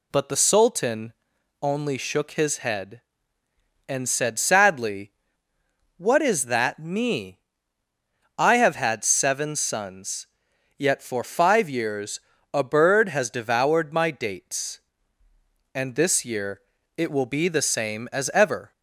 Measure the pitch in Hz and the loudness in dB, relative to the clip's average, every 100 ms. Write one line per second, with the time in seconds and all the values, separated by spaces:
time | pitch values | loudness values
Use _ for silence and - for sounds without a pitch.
0 | _ 139 - 143 - 202 233 - 127 110 | _ -2 -2 0 4 6 4 2 -4 -4
1 | 113 _ _ _ _ _ 143 143 147 131 | -10 _ _ _ _ _ -4 -2 -4 -4
2 | - 151 147 - 151 - 127 104 98 117 | -2 -4 -2 -2 -2 -2 -4 -4 -8 -16
3 | _ _ _ _ _ _ _ _ - 135 | _ _ _ _ _ _ _ _ -8 -6
4 | 127 - 123 110 - 190 202 147 113 98 | -4 0 -2 0 4 6 6 4 -6 -6
5 | 101 _ _ _ _ _ _ _ _ _ | -12 _ _ _ _ _ _ _ _ _
6 | 185 285 294 165 120 120 131 156 156 196 | 2 2 2 0 0 2 2 -2 -6 -4
7 | 247 151 95 92 _ _ _ _ _ _ | -2 -4 -6 -16 _ _ _ _ _ _
8 | _ _ _ - 175 240 220 127 123 113 | _ _ _ 0 4 6 4 2 -2 -2
9 | - - 143 135 151 147 - 113 98 95 | 0 0 0 -2 -4 -4 -4 -6 -8 -12
10 | 98 - - _ _ _ _ _ 139 139 | -12 -12 -14 _ _ _ _ _ -2 0
11 | - 123 110 - 175 220 175 123 110 104 | -4 -8 -6 2 4 4 0 -4 -4 -6
12 | 104 - _ _ _ 143 123 151 170 208 | -10 -12 _ _ _ -4 0 4 6 4
13 | 208 143 127 123 110 120 139 160 156 165 | 2 -2 -4 -6 -2 0 2 0 0 -2
14 | 165 139 110 92 _ - - - _ _ | -2 -2 -8 -8 _ -10 -8 -14 _ _
15 | _ _ _ _ _ _ _ 135 131 123 | _ _ _ _ _ _ _ -6 -4 0
16 | 180 - 123 107 101 98 _ _ _ - | 2 0 -2 -4 -4 -8 _ _ _ -4
17 | 165 143 123 143 180 160 - - 110 107 | -2 0 -2 0 0 0 -2 -2 -4 -6
18 | 123 131 139 185 202 104 - _ | -6 -6 -2 2 2 2 -8 _